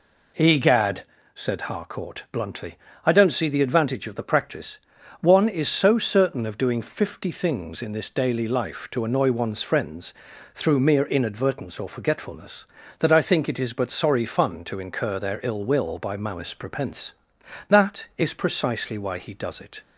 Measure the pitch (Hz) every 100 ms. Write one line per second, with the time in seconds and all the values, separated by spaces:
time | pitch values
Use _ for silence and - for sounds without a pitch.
0 | _ _ _ - 160 151 143 120 104 95
1 | - _ _ - - 95 - 87 82 -
2 | 85 - - 117 104 - 87 - - -
3 | - 170 190 - 160 143 135 160 143 113
4 | 113 98 - 151 - 80 - - _ _
5 | - - 165 190 220 185 147 - 196 226
6 | - 196 185 120 110 104 127 120 110 -
7 | 202 - 180 - 180 117 82 82 113 107
8 | - - 127 117 113 127 113 - - 123
9 | 113 131 135 120 117 104 - 156 78 82
10 | - - - - - - 165 143 139 143
11 | 143 139 117 101 135 127 90 - 98 -
12 | 107 151 - 78 - - - - - -
13 | 156 160 - 170 151 135 123 123 123 -
14 | 156 131 113 - 131 85 87 98 92 -
15 | 113 98 98 104 120 107 101 143 85 85
16 | 101 101 107 87 87 - 95 - 135 -
17 | - _ _ _ - - - 208 196 -
18 | - - 160 - 175 - 135 113 - 107
19 | 98 90 - 104 90 - 98 - _